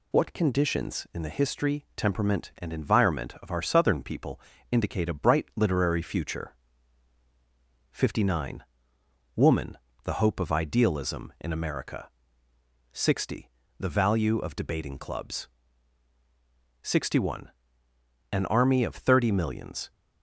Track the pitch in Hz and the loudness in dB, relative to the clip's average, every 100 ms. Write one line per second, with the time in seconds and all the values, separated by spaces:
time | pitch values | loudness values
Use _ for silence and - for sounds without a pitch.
0 | _ 127 127 - 160 123 147 - 55 - | _ 0 0 0 2 2 0 -2 -4 -8
1 | - 87 78 - 143 - 143 147 _ - | -8 -6 -6 0 -2 0 -2 -2 _ -2
2 | 104 98 104 98 - - 85 80 73 110 | -2 2 2 2 -2 -10 -6 -6 2 4
3 | 107 71 62 - - 87 - 165 165 78 | 4 2 -6 -12 -6 -6 2 4 4 0
4 | - 71 - - - - _ 120 - 98 | -2 -8 -8 -12 -16 -20 _ 0 0 -2
5 | 82 73 117 147 - - 104 92 87 85 | -4 2 2 2 0 0 2 4 2 0
6 | 85 92 78 - - _ _ _ _ _ | -2 -4 -2 -8 -10 _ _ _ _ _
7 | _ _ _ _ _ _ _ _ _ - | _ _ _ _ _ _ _ _ _ -2
8 | 117 - 98 82 67 - - _ _ _ | 0 2 2 0 -4 -10 -16 _ _ _
9 | _ _ _ - 143 104 62 - _ _ | _ _ _ 4 6 6 0 -12 _ _
10 | - - 110 - 80 80 78 120 110 76 | -6 0 0 0 -2 0 0 2 2 2
11 | 67 69 60 _ 82 80 80 71 - 50 | -4 -8 -10 _ -6 -4 -4 -6 -8 -12
12 | - _ _ _ _ _ _ _ _ - | -12 _ _ _ _ _ _ _ _ -4
13 | - - - - - _ _ _ 90 76 | -2 -2 -4 -10 -14 _ _ _ -2 0
14 | 98 113 107 110 85 - 78 80 71 67 | 2 2 2 0 -2 -6 -6 -6 -6 -10
15 | - 60 - - - _ _ _ _ _ | -8 -8 -8 -12 -12 _ _ _ _ _
16 | _ _ _ _ _ _ _ _ - - | _ _ _ _ _ _ _ _ -2 -2
17 | - 139 90 52 - _ _ _ _ _ | 2 0 0 -4 -12 _ _ _ _ _
18 | _ _ _ 98 95 113 127 131 95 - | _ _ _ -2 2 2 4 4 2 -2
19 | - 131 120 98 78 55 50 50 - _ | 4 4 4 2 0 -4 -10 -12 -14 _
20 | _ _ | _ _